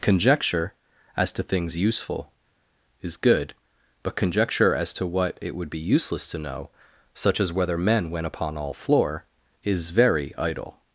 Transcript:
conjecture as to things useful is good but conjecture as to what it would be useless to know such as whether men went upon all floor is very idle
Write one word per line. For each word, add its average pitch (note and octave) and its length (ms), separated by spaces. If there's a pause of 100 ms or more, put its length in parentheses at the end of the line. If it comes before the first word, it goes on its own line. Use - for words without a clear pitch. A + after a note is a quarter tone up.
conjecture G2 720 (420)
as F#2 180
to F#2 100
things E2+ 340
useful F#2 540 (680)
is E2+ 140
good F#2+ 400 (480)
but - 140
conjecture F#2+ 580
as E2 160
to - 160
what F2+ 340
it - 140
would E2+ 140
be D#2+ 100
useless F2 480
to E2 120
know C#2+ 300 (440)
such - 260
as F2 140
whether F2 240
men F#2+ 320
went E2 160
upon D#2 320
all D2 160
floor F2 500 (400)
is F2 280
very E2+ 480
idle D2+ 420 (140)